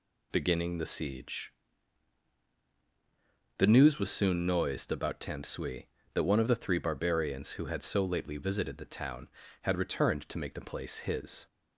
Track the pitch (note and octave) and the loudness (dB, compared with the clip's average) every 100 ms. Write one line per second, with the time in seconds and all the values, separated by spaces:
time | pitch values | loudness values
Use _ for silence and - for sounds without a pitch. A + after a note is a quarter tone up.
0 | _ _ _ F2+ D#2+ E2+ E2+ E2+ D#2+ - | _ _ _ 0 2 2 0 -2 -2 -2
1 | D2+ C2 - - - _ _ _ _ _ | -4 -6 -8 -10 -10 _ _ _ _ _
2 | _ _ _ _ _ _ _ _ _ _ | _ _ _ _ _ _ _ _ _ _
3 | _ _ _ _ _ - G2+ A#2+ D3 C#3+ | _ _ _ _ _ 2 6 8 8 6
4 | G2 - F#2+ F2 F2 F2+ D2+ C2+ - D#2+ | 0 2 2 2 2 2 0 -2 -4 -2
5 | D2+ - - D2 C#2+ - D2+ B1+ - _ | -2 -4 -6 -4 -4 -4 -4 -6 -12 _
6 | _ - D#2+ G#2 A2+ A#2 - F2 D#2+ D#2 | _ -2 4 4 4 0 2 0 0 -2
7 | F2 E2 D#2 C2+ D2 - D#2 D#2+ - G#2 | 0 0 0 -4 -6 -4 -4 -2 0 0
8 | F#2+ F2 - D2 F#2+ G2+ D#2+ C#2 C#2+ - | 0 -2 -4 -4 -2 -2 -2 -6 -10 -6
9 | C#2+ B1+ - - - - - F2+ F#2 - | -6 -8 -14 -18 -20 -6 -2 -2 -2 0
10 | C#3+ D#2+ - E2+ D2 - - C#2+ C2+ - | 0 0 -4 -6 -4 -8 -8 -8 -6 -6
11 | - D#2 - - - _ _ | -2 -4 -2 -8 -8 _ _